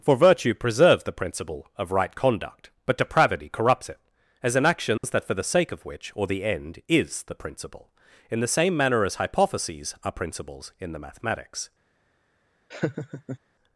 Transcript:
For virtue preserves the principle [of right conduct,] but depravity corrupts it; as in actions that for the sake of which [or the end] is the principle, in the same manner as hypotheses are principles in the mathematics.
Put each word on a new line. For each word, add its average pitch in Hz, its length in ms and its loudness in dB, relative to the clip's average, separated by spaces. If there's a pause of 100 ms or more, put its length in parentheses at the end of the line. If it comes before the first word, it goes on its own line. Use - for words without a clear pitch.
For 143 140 6
virtue 131 400 6
preserves 120 480 4
the 101 80 -6
principle - 560 -8 (100)
[of 90 140 -4
right 92 240 2
conduct,] - 560 -2 (160)
but 127 100 0
depravity 107 520 2
corrupts 120 380 0
it; - 120 -16 (420)
as 120 140 0
in 135 100 2
actions - 460 0
that 110 120 0
for - 120 -4
the 92 80 -4
sake - 280 2
of - 140 -12
which - 300 -12
[or 101 100 0
the 95 180 -2
end] 80 440 -4
is 139 360 0
the - 120 -14
principle, - 560 -14 (400)
in 113 80 -2
the 117 80 0
same 170 280 0
manner 127 300 2
as 90 100 -4
hypotheses 92 760 -2 (100)
are 95 80 -4
principles 73 680 -10
in 87 120 -10
the 78 80 -10
mathematics. - 680 -8 (2000)